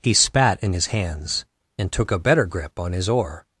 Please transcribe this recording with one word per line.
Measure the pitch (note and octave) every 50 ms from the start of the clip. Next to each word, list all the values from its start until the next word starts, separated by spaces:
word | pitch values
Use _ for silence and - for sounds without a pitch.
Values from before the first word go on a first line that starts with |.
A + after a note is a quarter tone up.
| -
He | B2 G2+
spat | - - - - C3+ C3+ A#2 F#2+ - -
in | G2+ F#2
his | F2 -
hands, | - - G#2+ F#2+ E2+ D#2 D2+ D2+ D2+ - - - _ _ _ _ _ _
and | - G2+ F#2
took | - - A2+ -
a | G#2+
better | F2+ E2 B2+ D#3+ E3 A2+
grip | E2+ - F2+ D#2 D2+ _ -
on | F2 F2
his | F2 F#2 F2+
oar. | G#2 A#2 B2+ G#2 D#2+ D#2 - _ _ _ _